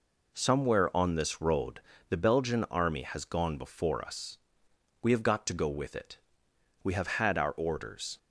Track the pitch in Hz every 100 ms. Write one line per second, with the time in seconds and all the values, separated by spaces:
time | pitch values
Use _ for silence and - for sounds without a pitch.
0 | _ _ _ - - 131 131 107 90 87
1 | 90 82 76 - 80 76 64 - - -
2 | _ 90 110 127 123 120 101 87 85 73
3 | 64 - - 85 85 73 62 - 85 65
4 | - - - - _ _ _ _ _ _
5 | 113 120 113 107 - 87 78 71 67 -
6 | - - _ _ _ _ _ _ 98 95
7 | 87 - 110 85 73 - 82 76 57 50
8 | - - _